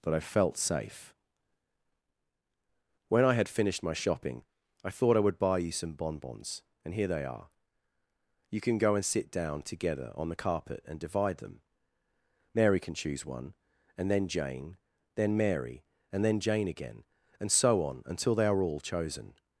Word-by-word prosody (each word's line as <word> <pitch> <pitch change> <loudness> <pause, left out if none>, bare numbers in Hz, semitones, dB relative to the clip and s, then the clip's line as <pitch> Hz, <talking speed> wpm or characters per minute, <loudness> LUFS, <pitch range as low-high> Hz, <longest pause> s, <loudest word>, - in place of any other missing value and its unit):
But 80 - -1
I 80 - +3
felt 75 -2 +2
safe. - - -2 1.9
When 120 +3 +6
I 130 -1 +7
had 105 -3 +3
finished 100 -5 0
my 80 -2 -2
shopping, - - -2 0.4
I 95 - -4
thought 120 +3 +4
I 105 - +4
would 100 - +3
buy 95 -1 +3
you 85 -1 -3
some 80 0 -4
bonbons, 75 -4 -7 0.2
and 80 - -9
here 105 -2 +1
they 85 -6 -2
are. 65 -2 -9 1.0
You 110 - -4
can 120 -2 +2
go 105 -2 +5
and 100 -2 0
sit - - 0
down 75 -3 -4
together 70 -6 -4
on 80 +2 -4
the 85 - -6
carpet - - -4
and 80 +1 -10
divide 100 -2 -1
them. - - -15 0.9
Mary 105 -4 +5
can - - -10
choose 70 -3 -4
one, 65 0 -10 0.4
and 90 +2 -3
then 100 -1 +2
Jane; 80 -1 -5 0.4
then 105 0 +2
Mary, 80 - 0 0.3
and 100 +2 0
then 110 -1 +3
Jane 105 -1 +1
again; 85 - -9 0.4
and - - -4
so - - +7
on 65 -1 -6
until 100 +7 0
they 110 -1 +4
are 100 -2 +3
all 80 -5 -2
chosen." 80 0 -6
90 Hz, 170 wpm, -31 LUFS, 75-105 Hz, 1.9 s, I